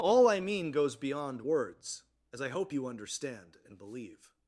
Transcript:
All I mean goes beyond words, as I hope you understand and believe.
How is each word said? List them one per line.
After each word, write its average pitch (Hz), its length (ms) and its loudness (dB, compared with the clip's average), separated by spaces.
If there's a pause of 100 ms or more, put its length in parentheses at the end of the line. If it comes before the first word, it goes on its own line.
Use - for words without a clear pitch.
All 240 260 8
I 208 120 4
mean 185 320 -2
goes 143 240 2
beyond 135 480 -6
words, 120 640 -2 (280)
as 120 80 -14
I 135 100 -4
hope 180 260 -4
you 135 160 -4
understand 110 760 -10
and 98 140 -20
believe. 101 560 -16 (140)